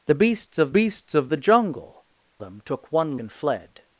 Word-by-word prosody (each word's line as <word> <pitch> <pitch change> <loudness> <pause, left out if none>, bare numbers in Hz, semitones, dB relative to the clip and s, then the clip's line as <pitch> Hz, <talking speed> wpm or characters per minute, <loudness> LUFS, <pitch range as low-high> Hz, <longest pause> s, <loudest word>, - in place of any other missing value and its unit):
The 150 - +4
beasts 220 +4 +2
of 155 -3 +1
beasts 210 +1 +1
of 145 -4 +1
the 155 - 0
jungle 205 - +1 0.3
them 105 0 -17
took - - -8
one 160 -4 0
and 110 -3 -12
fled. - - -6
155 Hz, 180 wpm, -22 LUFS, 130-210 Hz, 0.3 s, The